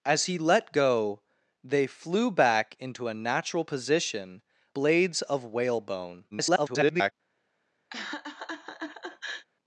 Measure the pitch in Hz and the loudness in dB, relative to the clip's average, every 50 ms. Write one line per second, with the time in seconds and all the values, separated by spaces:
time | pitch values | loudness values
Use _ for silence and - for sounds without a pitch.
0 | _ 139 151 147 - - 180 170 156 160 185 233 - - - 143 139 131 123 113 | _ 2 2 2 2 -2 -2 0 4 4 4 4 4 2 2 4 4 4 4 2
1 | 107 104 101 104 _ _ _ _ _ _ _ _ - 127 143 143 139 123 - - | 2 -2 -4 _ _ _ _ _ _ _ _ _ -6 -2 0 0 0 0 -4 -14
2 | - 160 175 208 240 254 185 156 143 120 113 110 110 _ - _ 131 131 117 - | -6 -2 0 2 2 2 4 4 4 6 6 2 0 _ -8 _ -12 -12 -8 -6
3 | 123 117 110 110 110 117 127 156 165 - - 170 160 - 147 135 120 123 151 170 | -6 -6 -6 -4 -4 -2 -2 -2 -4 -2 -4 -4 -2 -2 -6 -6 0 2 2 2
4 | - - - 104 95 92 92 - _ _ _ _ _ _ _ 139 139 147 165 170 | 2 -2 -6 -8 -10 -10 -18 -20 _ _ _ _ _ _ _ 0 4 4 6 6
5 | 185 185 156 - - - 143 139 123 113 104 120 123 127 120 113 104 101 98 92 | 4 2 0 -4 -2 -2 -4 -4 -4 -6 -4 -2 0 0 0 -2 -4 -6 -6 -6
6 | 90 87 87 90 - _ 104 107 - 165 175 - 147 143 123 139 143 151 156 175 | -6 -10 -12 -16 -18 _ -6 -4 0 2 2 2 2 -2 0 2 2 2 2 2
7 | 196 196 _ _ _ _ _ _ _ _ _ _ _ _ _ _ _ _ - 233 | 0 0 _ _ _ _ _ _ _ _ _ _ _ _ _ _ _ _ -14 -12
8 | - - - 277 - 294 285 - - - 339 294 - - - - 330 302 - - | -10 -10 -10 -10 -12 -14 -14 -14 -12 -12 -12 -12 -12 -18 -14 -12 -14 -14 -12 -14
9 | - 349 - _ - - - - - _ _ _ _ | -16 -16 -14 _ -10 -10 -10 -10 -14 _ _ _ _